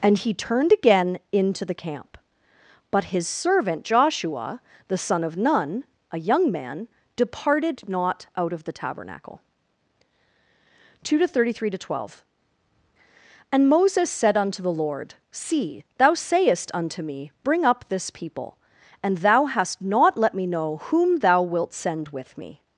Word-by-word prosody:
And 205 +1 +5
he 220 +3 -2
turned 250 - 0
again 190 - +5
into 195 -1 0
the 180 -1 -5
camp: 155 -5 -11 0.7
but 200 0 +1
his 180 -3 -3
servant 350 - 0
Joshua, 230 - +1 0.3
the 190 - -2
son 170 -1 -1
of 160 0 -5
Nun, 225 - 0 0.3
a 165 - -6
young 265 - +2
man, 155 - -8 0.3
departed 290 +4 0
not 185 -1 -3
out 175 -1 -2
of 165 -2 -9
the - - -8
tabernacle. - - -11 1.6
Two 305 -1 +1
to 360 - +4
thirty 235 -6 +1
three 220 -1 -3
to 190 - -6
twelve 185 - -8 1.3
And 275 0 +5
Moses 360 +2 +4
said 215 -2 +2
unto 195 -2 -1
the 180 - 0
LORD, 150 -4 -5 0.2
See, 315 -5 -4
thou 270 +4 +7
sayest 345 - +1
unto 170 0 -5
me, 140 -1 -10
Bring 305 +3 +1
up 245 0 +3
this 190 -2 -4
people: 165 -4 -11 0.5
and 195 -1 0
thou 215 - +5
hast 190 -10 -2
not 220 - +4
let 220 0 +2
me 190 -1 -4
know 160 -3 -4
whom 345 +1 +2
thou 180 -6 +5
wilt 175 -1 -2
send 160 -4 -5
with 130 -3 -13
me. - - -15
200 Hz, 155 wpm, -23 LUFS, 175-270 Hz, 1.6 s, thou